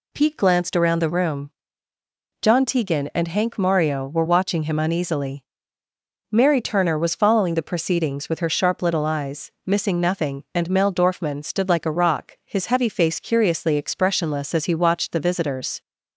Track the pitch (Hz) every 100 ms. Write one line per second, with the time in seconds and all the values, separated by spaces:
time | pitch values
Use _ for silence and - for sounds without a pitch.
0 | _ - 302 - 190 180 175 175 170 170
1 | 160 175 175 143 143 _ _ _ _ _
2 | _ _ _ _ 214 247 262 262 202 156
3 | 175 - 165 180 226 - 185 190 156 139
4 | 135 165 165 175 185 165 156 156 160 170
5 | 175 151 139 139 _ _ _ _ _ _
6 | _ _ _ 214 277 277 - 202 180 156
7 | 165 - 208 226 185 165 - 170 - 175
8 | 156 139 - 165 165 - 180 180 175 160
9 | 151 156 139 147 - _ - 202 - 175
10 | 175 190 147 139 - 175 170 185 196 180
11 | 180 180 156 143 - - 190 170 160 156
12 | 175 143 - - _ 196 - 247 240 -
13 | 165 - - 233 208 165 165 147 - -
14 | 185 - 156 147 143 165 - 165 170 170
15 | - 165 175 180 151 131 127 - _ _
16 | _